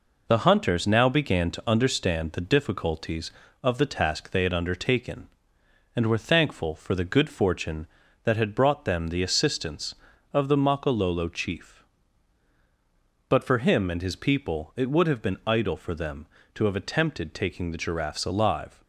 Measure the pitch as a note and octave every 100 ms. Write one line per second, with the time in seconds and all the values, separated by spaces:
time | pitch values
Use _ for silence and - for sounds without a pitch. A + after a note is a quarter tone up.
0 | _ _ _ A2+ E3+ G3+ - F2 G#2 A2
1 | B2+ C#3+ C#3+ F#2 E2+ - - A2+ B2+ -
2 | G2 E2 D#2+ - F2 C#3+ - G2+ E2 D#2+
3 | - D#2+ - - - _ C3 B2 D3 -
4 | E2 D#2+ - F#2+ F#2 F2 F2 F2+ - B2
5 | - - - _ _ _ _ _ _ -
6 | A2 A2+ - E3 D#3 - D#2+ D#2 - F#2
7 | F2+ C3+ D3+ - G2 E2 - D#2 D#2 _
8 | _ _ - A2 G#2+ G#2 C3+ C#3 - F2
9 | E2 F2 F2+ - D3+ - D#2+ - - -
10 | - _ _ C#3+ C#3 C#3+ C#3 C#3 D3 A#2
11 | F2+ E2+ E2+ - - E2+ - - _ _
12 | _ _ _ _ _ _ _ _ _ _
13 | _ _ _ C3 - B2 D#3 C#3+ F#2 E2+
14 | F#2 - - C#3 - D#2+ D#2 - B2+ D3+
15 | E3+ B2+ G#2 F#2 - A2+ G#2 D#2 - E2
16 | D#2 C#2 D#2 _ _ - G#2+ G2 - -
17 | D#3+ - E2 - F#2+ - F2 E2 - E2
18 | D2+ - F2+ F#2+ G#2+ D#2 - -